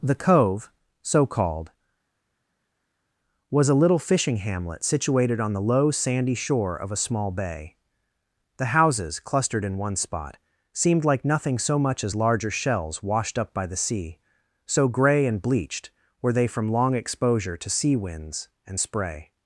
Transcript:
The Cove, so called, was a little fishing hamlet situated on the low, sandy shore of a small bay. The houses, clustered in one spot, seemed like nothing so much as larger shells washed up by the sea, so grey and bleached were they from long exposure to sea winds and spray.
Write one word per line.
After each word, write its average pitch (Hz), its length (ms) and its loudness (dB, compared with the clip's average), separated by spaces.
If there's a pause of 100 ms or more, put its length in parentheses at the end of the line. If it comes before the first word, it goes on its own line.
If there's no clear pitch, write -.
The 135 120 2
Cove, 117 560 4 (320)
so 147 240 4
called, 82 420 -2 (1800)
was 139 180 4
a 143 60 4
little 170 240 6
fishing 143 380 0
hamlet 92 480 -6
situated 127 560 0
on 107 140 -2
the 98 80 -2
low, 127 280 2
sandy 127 460 -2
shore 104 400 -2
of 98 160 -8
a 104 100 -4
small 104 300 -2
bay. 82 420 -6 (840)
The 120 140 -4
houses, 120 460 2
clustered 120 460 -2
in 98 120 -4
one 101 200 -4
spot, 76 420 -8 (340)
seemed 170 320 2
like 143 200 2
nothing 143 340 0
so 147 220 0
much 135 240 0
as 101 120 -4
larger 110 360 2
shells 87 520 -4
washed 104 360 -2
up 110 160 -6
by 95 100 -2
the 90 120 -8
sea, 87 420 -6 (480)
so 139 200 2
grey 139 380 2
and 110 160 0
bleached 113 500 -4 (300)
were 123 120 0
they 120 140 2
from 110 240 -2
long 123 240 2
exposure 110 640 -2
to - 140 -12
sea 143 260 2
winds 80 520 -8 (180)
and 98 120 -8
spray. 85 560 -6 (140)